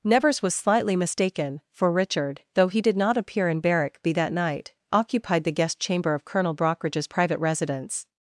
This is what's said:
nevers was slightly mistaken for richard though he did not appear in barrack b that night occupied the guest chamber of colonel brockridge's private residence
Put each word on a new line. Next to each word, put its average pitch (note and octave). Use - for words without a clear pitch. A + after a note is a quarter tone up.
nevers C4
was F#3
slightly G#3
mistaken F3
for F3+
richard E3
though F#3
he G#3
did G#3
not G#3
appear G3
in D#3+
barrack E3
b E3
that D#3+
night E3
occupied G#3
the E3
guest D#3+
chamber E3+
of D3
colonel F3+
brockridge's D#3+
private E3
residence D3+